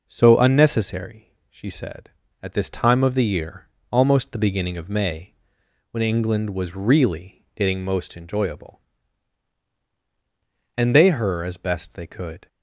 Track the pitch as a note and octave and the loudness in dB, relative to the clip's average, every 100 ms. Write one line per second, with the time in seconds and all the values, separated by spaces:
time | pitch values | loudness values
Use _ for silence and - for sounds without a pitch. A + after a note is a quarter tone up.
0 | _ - A#2+ A#2 B2+ C3+ D3+ - G2+ - | _ 4 6 8 6 4 4 2 -4 -8
1 | F2+ A2 _ _ _ - G2+ - F#2+ - | -10 -16 _ _ _ -12 -12 -10 -12 -14
2 | - _ _ _ F#2+ - F#2+ - A#2+ B2 | -20 _ _ _ -6 -4 -6 0 2 4
3 | C3 B2+ A2+ F#2 D#2 G2 _ _ _ A#2+ | 2 2 0 -2 -4 -12 _ _ _ 0
4 | C3+ C#3 - A2 G#2 F#2+ F2+ F2 E2+ G#2 | 4 2 0 -2 -2 0 -4 -6 -6 -2
5 | G2 D#2+ F#2 _ _ _ _ _ _ A2+ | -2 -4 -14 _ _ _ _ _ _ -4
6 | A2+ A2+ A2 G#2+ G#2+ F#2+ F2+ F#2 G2+ D#3 | -2 0 0 -2 -2 -4 -6 -2 2 4
7 | A#2+ E2+ F#2 _ _ - G2 F#2+ F#2+ F#2+ | 2 -2 -10 _ _ -4 -2 -2 -2 -4
8 | - F2 E2+ G#2 F#2+ D2+ - _ _ _ | -4 -16 -8 -4 -4 -6 -16 _ _ _
9 | _ _ _ _ _ _ _ _ _ _ | _ _ _ _ _ _ _ _ _ _
10 | _ _ _ _ _ _ _ - A#2+ C3 | _ _ _ _ _ _ _ -2 2 4
11 | F#3 C3+ G#2 F2 F2 F2+ F#2 F2 - - | 4 2 -2 -2 -4 -6 -4 -4 -6 -12
12 | E2+ - F2 D#2+ - _ | -12 -10 -10 -10 -18 _